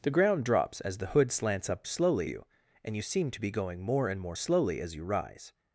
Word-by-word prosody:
The 145 - +1
ground 185 - +5
drops 120 -1 +2
as 95 -1 -5
the 95 -2 -7
hood 140 -4 +6
slants 100 -6 0
up - - -3
slowly 175 -3 +1
you - - -8 0.4
and 110 -1 -6
you 105 - -3
seem 180 - 0
to 115 - -9
be 100 -2 -2
going 95 -4 -4
more 130 +5 +1
and 95 - -3
more 90 -3 -8
slowly 175 - +1
as 85 -2 -7
you 80 +1 -10
rise. 100 0 -4
110 Hz, 240 wpm, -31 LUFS, 95-145 Hz, 0.4 s, hood